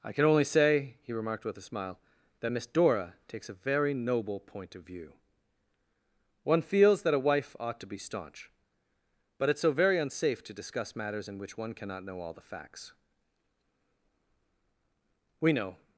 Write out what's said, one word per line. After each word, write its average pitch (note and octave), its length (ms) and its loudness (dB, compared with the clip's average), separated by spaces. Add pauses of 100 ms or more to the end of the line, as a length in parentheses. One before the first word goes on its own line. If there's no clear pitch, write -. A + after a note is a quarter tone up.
'I A2 100 -10
can C#3+ 120 2
only D#3 180 6
say,' D3 580 2
he A#2+ 120 -8
remarked A2 320 -4
with G#2+ 120 -4
a G2 100 -18
smile, F#2+ 320 -8 (400)
'that A#2 120 -4
Miss A#2+ 160 -4
Dora A#2 500 2 (120)
takes - 220 -12
a G#2+ 40 -10
very C#3+ 400 -2
noble A#2 460 -2
point - 340 -14
of F2+ 100 -16
view. E2+ 300 -14 (1300)
One D#3+ 180 2
feels G3+ 400 6
that D#3 120 2
a C#3 60 2
wife C#3+ 400 0
ought A#2 200 -6
to - 60 -10
be G2+ 120 -10
staunch. - 520 -12 (880)
But C#3 120 2
it's D3 120 0
so D#3+ 100 4
very F3+ 260 4
unsafe C#3+ 460 -2
to G#2+ 100 -14
discuss G#2 420 -8
matters G#2 320 -6
in G2+ 100 -10
which G2 200 -10
one A2+ 160 -8
cannot F#2+ 300 -10
know F#2 160 -8
all E2 140 -8
the - 60 -16
facts. - 540 -14 (2500)
'We D#3+ 120 4
know G2 260 -4 (180)